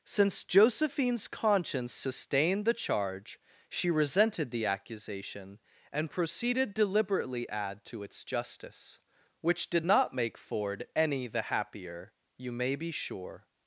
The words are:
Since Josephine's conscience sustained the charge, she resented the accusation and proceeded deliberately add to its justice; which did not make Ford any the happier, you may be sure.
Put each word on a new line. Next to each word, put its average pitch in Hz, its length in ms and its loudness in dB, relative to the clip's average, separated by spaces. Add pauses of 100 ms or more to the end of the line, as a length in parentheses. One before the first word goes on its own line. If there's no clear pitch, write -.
Since - 400 2
Josephine's 240 840 4
conscience 175 640 0
sustained 160 720 0
the 226 80 4
charge, 101 680 -2 (300)
she - 220 0
resented 156 600 2
the 113 140 0
accusation 98 920 -6 (320)
and 156 180 -2
proceeded 233 640 -2
deliberately 185 760 0
add 101 360 -6
to 107 160 -8
its - 220 -10
justice; - 760 -6 (420)
which - 280 0
did 170 160 2
not 214 300 4
make 120 240 -2
Ford 104 560 -4
any 147 320 0
the 113 160 -4
happier, 95 720 -6 (240)
you 123 160 -6
may 123 240 -2
be 165 160 -6
sure. 92 560 -8 (180)